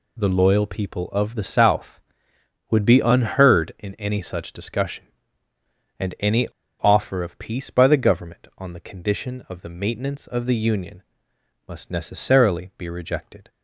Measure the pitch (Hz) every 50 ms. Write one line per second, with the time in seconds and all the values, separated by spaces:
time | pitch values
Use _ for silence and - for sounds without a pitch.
0 | _ _ _ 110 104 95 92 92 92 95 98 104 104 - - - 104 - - 92
1 | 90 - - 101 104 107 117 117 101 - - 123 117 107 82 78 - - _ _
2 | _ _ _ _ _ _ _ _ _ _ _ _ _ _ 110 110 101 110 120 127
3 | - 117 123 131 120 101 - - 139 135 104 85 80 80 - _ - 95 92 _
4 | 104 104 104 101 92 - - 87 85 - _ 87 - - - 104 98 90 - -
5 | _ _ _ _ _ _ _ _ _ _ _ _ _ _ _ _ _ _ _ _
6 | - 92 - - - 104 107 117 127 - _ _ _ _ _ _ - 104 104 104
7 | - - 98 90 87 85 _ _ - - 113 131 - - _ - 127 139 151 139
8 | 120 113 90 - 107 104 101 _ - - _ _ 98 90 87 87 _ - - 92
9 | 87 104 104 - - 127 127 127 - _ 92 85 - 87 85 87 98 110 117 -
10 | 131 139 143 - - - 123 120 120 123 123 110 110 113 110 101 90 87 - 95
11 | _ _ _ _ _ _ _ _ _ _ _ _ _ - 87 - - _ 87 87
12 | - - 92 - - - 131 135 123 104 87 85 90 90 _ - 90 85 85 87
13 | 85 - 85 78 _ _ - - _ _ _ _